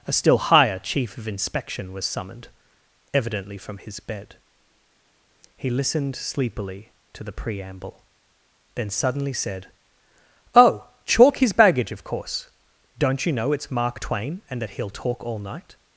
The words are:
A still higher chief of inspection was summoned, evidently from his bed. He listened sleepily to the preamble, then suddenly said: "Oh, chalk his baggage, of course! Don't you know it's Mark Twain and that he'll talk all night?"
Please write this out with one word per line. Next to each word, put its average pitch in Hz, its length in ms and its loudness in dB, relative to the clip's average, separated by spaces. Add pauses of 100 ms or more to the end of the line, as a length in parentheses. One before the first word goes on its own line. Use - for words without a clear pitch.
A 147 60 -4
still 143 240 4
higher 120 420 4
chief - 380 -4
of 110 100 -10
inspection 101 640 -6
was 95 120 -6
summoned, 104 420 -8 (640)
evidently 104 440 -2
from 101 200 -12
his - 220 -12
bed. - 380 -12 (1160)
He 135 140 -4
listened 135 460 -2
sleepily 104 760 -6 (200)
to - 100 -12
the 107 80 -8
preamble, 95 760 -8 (680)
then 110 160 -4
suddenly 135 440 -2
said: 95 380 -6 (840)
"Oh, 185 340 6 (160)
chalk 277 320 8
his 233 160 2
baggage, 160 380 6
of 101 120 -10
course! - 460 -8 (480)
Don't 135 280 0
you 165 80 2
know 120 180 0
it's - 200 -2
Mark 120 300 -2
Twain 127 480 -4
and 123 140 -4
that 107 100 -6
he'll 107 180 -4
talk - 340 -4
all 113 160 -4
night?" 101 380 -12 (180)